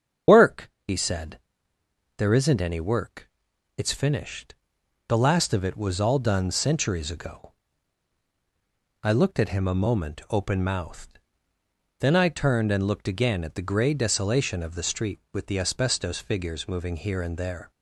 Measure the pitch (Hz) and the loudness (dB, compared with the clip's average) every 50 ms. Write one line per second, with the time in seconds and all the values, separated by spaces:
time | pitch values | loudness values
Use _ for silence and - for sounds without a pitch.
0 | _ _ _ _ _ - 202 233 202 - - - - - _ _ _ - 95 90 | _ _ _ _ _ 8 10 10 10 8 4 -8 -20 -20 _ _ _ -6 -4 -4
1 | - - 95 82 82 80 - - _ _ _ _ _ _ _ _ _ _ _ _ | -2 -4 -4 -6 -8 -12 -16 -20 _ _ _ _ _ _ _ _ _ _ _ _
2 | _ _ _ - 107 101 110 135 135 160 139 95 90 82 85 82 80 95 117 110 | _ _ _ -2 2 4 4 4 4 4 2 2 0 -2 -2 -4 -2 -2 -2 -2
3 | 87 - _ - - _ _ _ _ _ _ _ _ _ _ - - - - - | -2 -6 _ -20 -20 _ _ _ _ _ _ _ _ _ _ -6 -6 -6 -4 -2
4 | - 147 147 104 - - - - - _ - _ _ _ _ _ _ _ _ _ | -2 -2 -2 -2 -4 -10 -16 -16 -18 _ -20 _ _ _ _ _ _ _ _ _
5 | _ - 117 113 123 139 170 175 - - - 101 90 92 - 104 107 98 87 87 | _ 0 2 4 4 4 4 2 2 0 -2 -2 -2 -4 -4 -4 -4 -4 0 0
6 | 104 113 131 143 117 113 101 95 92 90 - - - 135 156 151 - - 92 82 | 2 2 2 2 2 0 0 2 0 -2 -2 -2 0 0 0 0 -2 -2 -2 -4
7 | 76 78 82 - - - - - - - _ _ _ _ _ _ _ _ _ _ | -4 -8 -8 -10 -10 -14 -14 -14 -20 -20 _ _ _ _ _ _ _ _ _ _
8 | _ _ _ _ _ _ _ _ _ _ _ _ _ _ _ _ _ _ _ _ | _ _ _ _ _ _ _ _ _ _ _ _ _ _ _ _ _ _ _ _
9 | - 107 110 123 180 196 _ - 117 - 92 98 95 92 90 95 98 113 123 104 | 0 2 4 4 2 2 _ -2 -2 0 0 0 0 0 2 2 2 2 0 0
10 | 78 76 76 - - _ - 104 98 - 101 95 92 92 95 92 82 76 - - | -2 -4 -8 -12 -8 _ -2 -2 0 0 -2 -2 0 -2 -2 -4 -6 -10 -14 -18
11 | - - _ - _ _ _ _ _ _ _ _ _ _ _ _ _ _ _ _ | -20 -20 _ -20 _ _ _ _ _ _ _ _ _ _ _ _ _ _ _ _
12 | - 131 165 185 180 175 143 - - 139 127 117 110 107 101 98 98 98 104 - | 2 4 4 4 4 2 0 0 0 2 2 2 2 2 2 2 2 0 0 -2
13 | _ 107 95 95 120 123 107 90 80 80 - - 90 92 98 104 117 143 156 135 | _ -6 -2 0 0 0 0 -2 -6 -6 -6 -8 -6 -2 0 2 2 2 0 0
14 | 123 101 - - 98 98 117 139 135 - - 90 85 82 85 87 82 - - - | 0 0 0 0 0 0 0 0 0 -2 -4 -6 -6 -6 -6 -6 -6 -6 -4 -4
15 | 117 104 85 _ _ _ - 101 - - 101 92 90 - - - 131 127 - - | -4 -4 -4 _ _ _ -8 -8 -4 -2 -2 -2 -2 -2 -2 -2 -2 -2 0 -2
16 | - 87 85 - - - 110 95 90 85 80 80 - - 92 90 82 87 87 80 | -4 -6 -6 -8 -4 -4 -4 -2 -2 -6 -6 -6 -6 -4 -4 -4 -4 -4 -6 -4
17 | - 104 95 92 87 85 85 82 90 92 90 82 - - _ _ | -4 -4 -4 -4 -4 -4 -4 -4 -6 -6 -6 -8 -12 -18 _ _